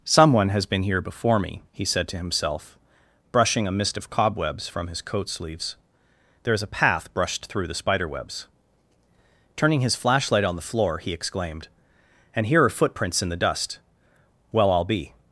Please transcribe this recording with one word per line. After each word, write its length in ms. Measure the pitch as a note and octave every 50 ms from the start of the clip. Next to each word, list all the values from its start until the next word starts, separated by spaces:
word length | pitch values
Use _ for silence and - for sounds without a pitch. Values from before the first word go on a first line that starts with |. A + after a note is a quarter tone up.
| _
"Someone 460 | - - - D#3+ D#3 C3 A2 G2 G2
has 160 | G2+ G#2 G2
been 180 | - G2+ F#2+ F#2+
here 180 | G2+ F#2+ F#2
before 380 | F2 F#2 - - - A#2 A2+ G#2
me," 220 | F2+ E2 E2 F2+ - _
he 140 | _ - G2+
said 220 | - - F#2 F2
to 100 | - -
himself, 640 | E2+ F2 F2 - - - D#2 D2+ D2+ - - - _ _ _ _ _ _ _ _ _ _ _
brushing 360 | - A#2+ A2+ - - B2 G#2+
a 40 | F#2
mist 260 | F#2+ G2+ G#2 - -
of 120 | G#2 - -
cobwebs 580 | - - G#2+ A2 G2+ G2 E2 D2+ D2+ - -
from 220 | - - F2 F2
his 140 | F2 E2+ -
coat 280 | - - - G#2 F#2 -
sleeves. 460 | - - F2+ D#2+ D#2 D#2+ - - - _ _ _ _ _ _ _ _ _ _ _ _ _ _
"There 100 | A#2+ A2
is 100 | G2+ G#2
a 100 | - -
path 400 | - D#3 B2+ F#2 D#2+ - - _
brushed 340 | F#2 F2+ - - - -
through 200 | - - G#2+ F2+
the 80 | D#2+ D#2+
spiderwebs." 720 | - - G#2 G2 F#2+ F2 D#2 C#2+ C2+ A1+ - - - - _ _ _ _ _ _ _ _ _ _ _ _ _ _ _ _ _ _ _ _ _ _
Turning 240 | - D#3 D#3 D#3+ C#3
his 160 | B2+ A#2+ -
flashlight 480 | - - B2 B2+ C#3 - - A#2 G#2 G2+
on 100 | F#2 F2
the 120 | E2+ -
floor, 320 | - - A2+ G#2 F2 D#2 E2+
he 120 | - G2
exclaimed: 560 | E2+ E2 - - - F#2+ F2+ E2 D#2 D#2+ D#2 - _ _ _ _ _ _ _ _ _ _ _ _ _
"And 140 | A#2 A2
here 160 | G#2+ D3 E3+ C#3+
are 60 | A2
footprints 520 | - - D#3+ C3+ - - A2 F2+ - -
in 80 | G2 F2
the 80 | E2+
dust. 440 | F2 G#2+ F#2 D#2 - - - - - _ _ _ _ _ _ _ _ _ _ _ _ _ _
Well 200 | - A2 G#2 G2
I'll 140 | F2+ F2 F2
be 280 | F#2+ A2 F#2 C#2 - - _ _ _